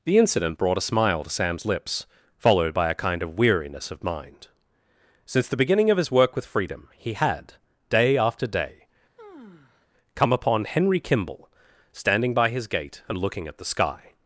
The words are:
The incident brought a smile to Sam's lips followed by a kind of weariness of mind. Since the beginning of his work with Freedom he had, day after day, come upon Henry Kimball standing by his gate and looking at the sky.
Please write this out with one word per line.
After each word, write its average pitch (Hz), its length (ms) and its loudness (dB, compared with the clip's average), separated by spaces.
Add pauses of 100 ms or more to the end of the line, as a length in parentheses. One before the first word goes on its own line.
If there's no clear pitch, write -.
The 180 140 4
incident 85 400 2
brought 92 220 2
a - 80 -4
smile 104 360 2
to 80 60 -12
Sam's 87 360 -4
lips - 400 -4 (320)
followed 87 360 4
by 85 160 0
a 82 60 -2
kind 87 260 -4
of 82 160 -8
weariness 82 540 0
of - 120 -14
mind. 80 440 -8 (800)
Since 127 200 -2
the 135 100 -4
beginning 196 340 2
of 190 80 2
his 170 120 -4
work 127 240 4
with 127 80 -4
Freedom 82 440 -6 (100)
he 113 160 -8
had, 95 400 -2 (380)
day 123 260 4
after 117 300 -2
day, 90 400 -6 (1300)
come 131 160 2
upon 113 320 2
Henry 185 380 0
Kimball 90 480 -2 (420)
standing 117 420 0
by 117 160 4
his 117 200 -6
gate 73 400 -6
and 95 80 -4
looking 90 320 -4
at - 80 -16
the - 80 -16
sky. - 480 -4 (120)